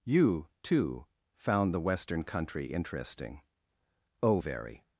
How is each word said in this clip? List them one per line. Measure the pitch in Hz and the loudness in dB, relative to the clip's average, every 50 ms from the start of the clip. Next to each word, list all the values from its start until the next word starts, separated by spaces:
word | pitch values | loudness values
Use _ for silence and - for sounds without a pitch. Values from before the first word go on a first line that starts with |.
| _ | _
"You, | 117 135 180 165 113 87 80 78 _ _ _ | 4 4 6 6 6 4 2 -2 _ _ _
too, | - - 175 151 98 67 64 60 58 _ _ _ _ _ _ | -2 0 2 2 2 0 -4 -8 -12 _ _ _ _ _ _
found | _ - - 104 101 101 95 85 | _ -2 0 2 2 2 2 2
the | 87 | 0
Western | 82 92 92 90 - - 87 82 80 | 0 0 -2 -2 -2 -4 -4 -4 -4
country | - - 90 80 - - 76 69 | -4 -4 -4 -4 -4 -4 -8 -6
interesting?" | 64 - 87 82 - - 67 62 - - - 65 57 - - _ _ _ _ _ _ _ _ _ _ _ _ _ _ _ _ | -4 -4 -4 -4 -4 -6 -8 -8 -8 -10 -10 -10 -12 -12 -14 _ _ _ _ _ _ _ _ _ _ _ _ _ _ _ _
"Oh, | - 113 104 | 2 2 2
very! | 92 78 76 65 58 57 55 57 - _ _ _ | 2 0 -4 -6 -6 -8 -10 -14 -16 _ _ _